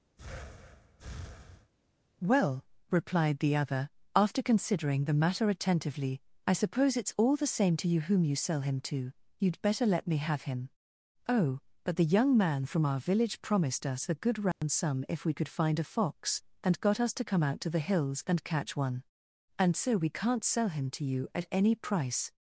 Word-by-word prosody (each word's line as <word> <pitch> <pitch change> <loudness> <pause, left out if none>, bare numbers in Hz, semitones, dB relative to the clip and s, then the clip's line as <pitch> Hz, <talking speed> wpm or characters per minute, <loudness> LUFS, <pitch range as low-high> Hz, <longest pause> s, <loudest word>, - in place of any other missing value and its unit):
"Well," 175 - +2 0.2
replied 165 -4 +1
the 145 0 +2
other, 140 -1 -1 0.3
after 205 +6 +4
considering 180 - +1
the 155 +1 0
matter 180 +8 +2
attentively, 150 -8 -1 0.3
"I - - +5
suppose 255 +8 +2
it's 240 -5 -2
all 245 +7 +4
the 295 0 -1
same 195 - +2
to 175 - -1
you 170 -1 +2
whom 180 +2 +2
you 145 -2 +1
sell 145 +1 -1
him 135 -1 -2
to. 130 -2 -4 0.3
You'd 185 -4 -1
better 215 +4 +2
let 180 -3 +1
me 160 - +1
have 150 -1 -2
him." 130 -1 -6 0.6
"Oh, 165 - +1 0.2
but 180 -2 -2
the 175 +1 +4
young 255 +4 +5
man 155 -11 +2
from 160 +2 0
our 140 -1 0
village 205 - 0
promised 165 -10 0
us 135 +4 -3
a 170 - 0
good 215 +6 -1
round 170 -6 -1
sum 135 -5 0
if 165 - -5
we 160 - +1
could 155 +2 -4
find 155 -2 0
a 165 - 0
fox, 185 -1 -2 0.2
and 180 -2 +2
got 205 0 +2
us 240 -2 +1
to 250 - -3
come 185 -8 +1
out 140 -1 -2
to 170 - -3
the 160 -2 -1
hills 140 -8 0
and 175 -3 +1
catch 150 -4 -3
one; 130 -2 -3 0.5
and 180 -3 +3
so 245 +3 +1
we 160 -5 0
can't 230 +7 -1
sell 230 0 +2
him 140 -5 -4
to 150 - -5
you 130 -1 -3
at 175 0 -3
any 210 +4 +4
price." 170 - -2
170 Hz, 190 wpm, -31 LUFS, 145-205 Hz, 0.6 s, I